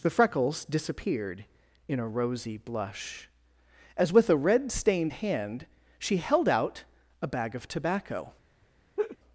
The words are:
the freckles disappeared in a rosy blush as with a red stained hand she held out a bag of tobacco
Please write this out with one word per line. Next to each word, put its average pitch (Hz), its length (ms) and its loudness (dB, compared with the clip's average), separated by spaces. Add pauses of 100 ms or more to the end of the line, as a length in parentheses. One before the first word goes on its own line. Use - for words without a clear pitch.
the 165 80 2
freckles 156 560 2
disappeared 117 800 -4 (420)
in 127 120 -2
a 117 80 -4
rosy 117 500 -4
blush - 720 -8 (680)
as 175 160 4
with 226 160 8
a 160 80 6
red 220 340 2
stained 170 420 2
hand 127 540 -4 (320)
she - 200 -2
held 302 300 2
out 131 360 0 (380)
a 160 60 -4
bag 117 260 -4
of 123 140 -10
tobacco 156 640 -4 (1040)